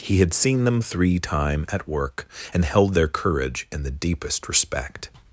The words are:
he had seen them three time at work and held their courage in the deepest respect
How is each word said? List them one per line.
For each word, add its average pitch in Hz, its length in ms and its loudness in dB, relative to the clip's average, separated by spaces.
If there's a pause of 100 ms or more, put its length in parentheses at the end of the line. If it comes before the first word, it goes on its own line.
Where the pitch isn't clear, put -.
he 95 180 2
had 92 140 6
seen 131 300 2
them 120 180 2
three 90 380 2
time 73 520 -2
at - 160 -6
work 71 400 -6 (260)
and 87 100 2
held 98 300 4
their 80 160 4
courage 65 640 -4
in 73 120 -6
the 69 80 -6
deepest - 560 -4
respect - 640 -4 (240)